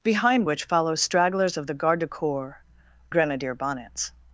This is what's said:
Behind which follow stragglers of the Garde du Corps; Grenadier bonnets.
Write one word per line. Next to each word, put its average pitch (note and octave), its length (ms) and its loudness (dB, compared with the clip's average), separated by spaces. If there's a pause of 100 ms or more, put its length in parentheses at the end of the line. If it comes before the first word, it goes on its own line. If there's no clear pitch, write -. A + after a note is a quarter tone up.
Behind A3+ 440 2
which D3+ 180 -2
follow E3 320 0
stragglers F3+ 600 2
of C#3+ 100 -6
the D3+ 60 -6
Garde E3 260 0
du E3 80 -2
Corps; C#3 560 -6 (440)
Grenadier C3+ 460 0
bonnets. C3+ 580 -6 (200)